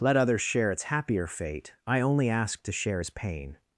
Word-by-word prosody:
Let 135 +2 +5
others 120 -5 +4
share 115 -5 +2
its 95 - -3
happier 120 - -1
fate, 75 -1 -8
I 130 +1 +3
only 135 0 +3
ask 115 -2 -1
to 105 - -6
share 100 -5 -1
his 85 0 -4
pain! 75 -11 -8
110 Hz, 205 wpm, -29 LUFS, 90-130 Hz, -, Let